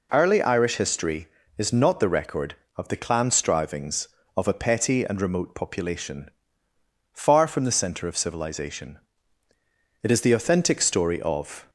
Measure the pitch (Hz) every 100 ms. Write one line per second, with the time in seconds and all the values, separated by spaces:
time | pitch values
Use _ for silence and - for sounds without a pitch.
0 | _ 135 175 208 - 120 120 - 101 -
1 | 82 78 82 _ _ - 107 120 151 185
2 | 101 82 - 78 71 - _ - 90 101
3 | - 117 123 - - 82 78 73 71 -
4 | - _ _ - 95 - 120 113 - 127
5 | 107 101 95 90 85 - - - 87 85
6 | - 71 67 _ _ _ _ _ _ _
7 | _ - - 151 160 - 127 110 90 85
8 | 85 - 85 82 80 78 76 - 67 73
9 | _ _ _ _ _ _ _ _ _ _
10 | - 117 127 113 - 175 170 151 - 98
11 | 85 85 80 73 71 - -